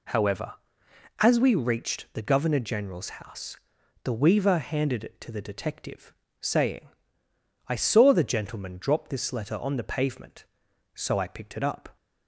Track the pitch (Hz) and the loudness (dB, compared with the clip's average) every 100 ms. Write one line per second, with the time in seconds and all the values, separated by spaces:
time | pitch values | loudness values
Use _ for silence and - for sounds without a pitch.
0 | - 120 104 98 95 - _ _ _ - | -2 0 2 0 -6 -12 _ _ _ -20
1 | - - 240 240 262 196 120 117 - - | -20 4 4 6 4 4 2 -2 -4 -8
2 | - - 104 139 160 147 113 107 101 90 | -8 -10 0 2 4 0 0 -4 -4 -8
3 | - - - - - - _ _ _ _ | -10 -12 -16 -14 -14 -16 _ _ _ _
4 | - 113 147 208 196 175 - 151 151 120 | -4 4 4 6 4 2 0 -2 0 -2
5 | - _ - 107 101 98 156 - - - | -6 _ -10 -8 -8 -6 -6 -6 -14 -14
6 | - _ _ _ - 160 127 69 - _ | -20 _ _ _ -2 0 0 -2 -14 _
7 | _ _ _ _ _ _ - 123 - 214 | _ _ _ _ _ _ -8 -4 4 8
8 | 269 202 123 113 101 107 95 90 - 151 | 8 6 2 -2 -2 -8 -8 -6 -2 -2
9 | - 135 - 120 104 107 139 135 - - | -2 -6 -4 -6 -6 -6 -4 -4 -4 -2
10 | 135 - - - - _ _ _ _ - | -2 -4 -18 -20 -20 _ _ _ _ -12
11 | - 101 90 - 104 - 143 - - _ | -2 -2 -2 -8 -12 -4 -4 -6 -16 _
12 | _ _ | _ _